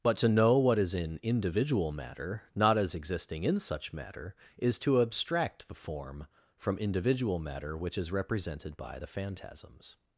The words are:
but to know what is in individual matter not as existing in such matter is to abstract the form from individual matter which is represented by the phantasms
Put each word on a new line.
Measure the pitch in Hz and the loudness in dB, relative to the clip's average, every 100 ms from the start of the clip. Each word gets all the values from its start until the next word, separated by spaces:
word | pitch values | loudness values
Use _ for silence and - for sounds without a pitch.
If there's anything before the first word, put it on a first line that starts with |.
but | 120 110 | 2 4
to | 117 | 4
know | 110 113 131 | 6 6 6
what | 127 110 | 6 4
is | 92 | 2
in | 92 82 80 | 0 -2 -4
individual | 110 120 95 90 147 117 80 | -2 0 2 0 2 2 0
matter | 73 64 64 80 104 - | -4 -8 -8 -8 -8 -8
not | 101 107 | 2 4
as | 110 95 | 4 2
existing | 85 76 87 - 78 | -2 -4 -4 -4 -2
in | 101 196 | -2 0
such | - - - | -2 -4 -6
matter | 76 - - 82 - - - | -10 -10 -10 -12 -14 -20 -2
is | 123 117 | 0 2
to | 143 127 | 2 4
abstract | 117 - - 170 160 - - | 4 0 0 0 -2 -4 -18
the | |
form | - - 76 67 71 73 _ _ _ | -12 -8 -8 -8 -10 -14 _ _ _
from | - 95 | -4 -2
individual | 104 92 98 131 120 87 | 0 0 2 0 0 -2
matter | 78 69 73 80 | -4 -6 -6 -4
which | 87 - | -4 -2
is | 82 | -2
represented | 95 95 110 87 76 78 | -2 -2 -2 -2 -6 -10
by | 76 64 | -10 -10
the | 65 - | -10 -8
phantasms | - 98 95 - - - - - - _ | -8 -6 -8 -12 -14 -16 -14 -16 -16 _